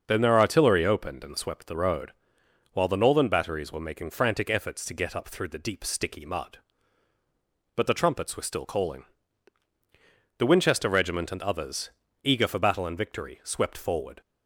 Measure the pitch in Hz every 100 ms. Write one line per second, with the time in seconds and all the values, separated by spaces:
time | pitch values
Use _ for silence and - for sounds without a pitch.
0 | - 110 117 113 104 - 143 92 87 104
1 | - 67 71 - - 78 - 82 92 78
2 | - _ _ _ _ _ _ - 131 190
3 | 120 147 123 90 78 80 73 80 80 78
4 | 85 - 120 104 107 107 - - - 87
5 | 87 90 - - 92 95 - 98 - -
6 | 87 - 76 90 - - _ _ _ _
7 | _ _ _ _ _ _ _ - 117 -
8 | 170 131 82 - - 87 67 104 87 65
9 | - _ _ _ _ _ _ _ _ _
10 | _ _ _ _ 123 180 165 131 113 95
11 | 87 85 85 92 98 85 69 - - _
12 | _ _ 135 127 104 98 101 98 87 85
13 | 107 - 69 64 - - - - - 82
14 | 65 - _ _